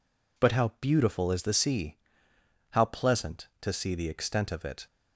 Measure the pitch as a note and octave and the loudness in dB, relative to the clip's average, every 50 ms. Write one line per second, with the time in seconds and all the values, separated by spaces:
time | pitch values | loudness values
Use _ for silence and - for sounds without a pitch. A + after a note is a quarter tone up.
0 | _ _ _ _ _ _ _ _ B2 A#2+ A2 C3 A#2+ A2 _ _ - C3+ D#3 D#3+ | _ _ _ _ _ _ _ _ 2 4 4 2 0 0 _ _ 0 2 4 4
1 | B2 G#2 - - F2+ F2 F2+ F2+ - A2 G#2+ - - D3 C3+ G#2+ D#2+ D2+ - _ | 4 2 2 0 0 0 0 0 0 0 0 0 0 0 0 -2 -4 -6 -10 _
2 | _ _ _ _ _ _ _ _ _ _ _ _ _ _ - A#2 A2+ - - - | _ _ _ _ _ _ _ _ _ _ _ _ _ _ 2 2 2 2 0 0
3 | - B2+ B2 - - D#2 D#2 - - _ _ _ - G#2 F#2+ - - G2 F2+ E2+ | 2 2 2 2 -2 -8 -10 -12 -18 _ _ _ -6 -6 -4 -4 -4 -4 -4 -2
4 | E2+ D#2+ D#2 - - - - G#2+ G#2 - F2 D#2 - D2 B1+ - - _ _ _ | -4 -6 -4 -6 -8 -2 -2 -2 -2 -2 -6 -8 -8 -10 -10 -10 -16 _ _ _
5 | _ _ _ | _ _ _